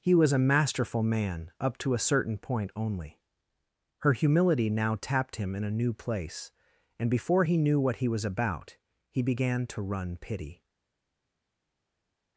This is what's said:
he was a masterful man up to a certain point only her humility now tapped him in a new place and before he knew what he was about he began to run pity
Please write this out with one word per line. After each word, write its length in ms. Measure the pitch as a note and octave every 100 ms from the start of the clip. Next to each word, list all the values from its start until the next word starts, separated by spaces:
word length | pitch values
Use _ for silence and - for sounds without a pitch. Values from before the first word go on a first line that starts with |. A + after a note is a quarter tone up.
he 120 | F3+
was 180 | F3+ D3+
a 60 | C3+
masterful 640 | C3 C#3+ D3+ - A#2+ A#2
man 480 | A2 A2 G2+ E2+ D#2+ _
up 160 | C3+ -
to 160 | C#3
a 60 | A#2+
certain 400 | - C#3 - G#2+
point 320 | - A#2+ G2
only 440 | - A2 F#2+ D2+ - _ _ _ _ _ _ _ _
her 140 | D3
humility 540 | B2+ D3 D#3+ F3+ C#3 A2
now 300 | G#2+ A2 A2
tapped 360 | - C3+ C3
him 180 | - F#2+
in 100 | G2
a 140 | G#2 A2
new 160 | A#2+
place 580 | A2 - G#2+ D#2+ - - _ _ _ _ -
and 100 | A#2
before 360 | B2 - F3+
he 160 | E3 E3+
knew 240 | D3 D3
what 160 | C3 A2+
he 100 | B2
was 160 | A2+
about 540 | G2+ F#2+ A#2 D#2+ - - _ _ _
he 120 | C3+
began 440 | B2 B2 B2+ B2 B2
to 160 | -
run 340 | G2 G2 F2+ F2
pity 480 | - G2+ D2+ F2 _ _ _ _ _ _ _ _ _ _ _ _ _ _ _ _ _